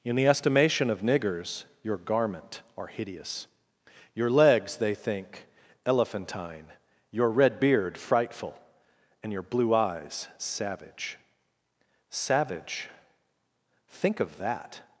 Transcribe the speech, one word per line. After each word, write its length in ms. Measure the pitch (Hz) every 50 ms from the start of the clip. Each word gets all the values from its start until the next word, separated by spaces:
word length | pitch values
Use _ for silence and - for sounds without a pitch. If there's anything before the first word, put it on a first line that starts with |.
| _
"In 120 | 120 120
the 120 | 127 135
estimation 600 | 139 143 - - 147 135 139 151 160 - - 139 120
of 120 | 107 92
niggers 640 | 101 117 135 143 113 101 90 85 85 - - - - _ _ _ -
your 140 | 110 104
garment 640 | 87 87 104 107 113 117 107 92 80 78 - - - - _ _
are 100 | - 95
hideous; 600 | - - - 107 98 92 78 73 - - - - _ _ _ _ _ _ _ _ - - - - _ _
your 160 | 110 117 120
legs 480 | 123 147 156 151 123 110 98 - -
they 180 | - 113 107 104
think 520 | - - 117 104 98 95 - - - - _ _ _ _ _ _ _ _
elephantine, 800 | 123 131 127 113 - - 101 92 - - 101 87 85 82 78 78 78 - _ _ _ _ _ _ _
your 180 | - 110 120 117
red 300 | 107 127 139 127 - -
beard 380 | 139 139 135 110 95 87 -
frightful, 600 | - - - 131 117 117 - - - - 80 - - _ _ _ _ _ _ _ _ _ _ _ _ -
and 80 | 110
your 100 | 101 95 90
blue 300 | - - 123 123 113 113
eyes 540 | 113 110 95 87 82 73 - - - - - -
savage 800 | - - - - - 107 101 95 85 78 - - - - - - - _ _ _ _ _ _ _ _ _ _ _ _ _ _ _ _ _ _
savage! 800 | - - - - 131 143 151 131 92 80 71 - - - - - - - _ _ _ _ _ _ _ _ _ _ _ _ _ _ _ _ _ _
think 300 | - - - 190 214 -
of 180 | 107 80 -
that." 440 | - 92 107 117 85 - - - - - _ _ _